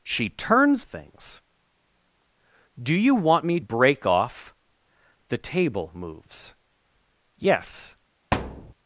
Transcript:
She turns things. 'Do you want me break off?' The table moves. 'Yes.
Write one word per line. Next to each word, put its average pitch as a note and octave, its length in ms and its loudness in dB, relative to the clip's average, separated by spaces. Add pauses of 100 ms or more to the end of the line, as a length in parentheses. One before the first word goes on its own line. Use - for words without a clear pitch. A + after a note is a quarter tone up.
She - 260 -4
turns C4+ 560 2
things. - 600 -18 (1400)
'Do B2 120 -2
you A#3 220 4
want D#3+ 300 2
me E3+ 160 -2
break B2+ 460 2
off?' G2 480 0 (760)
The B2 100 -4
table A2+ 560 -4
moves. - 580 -14 (840)
'Yes. - 580 -2 (880)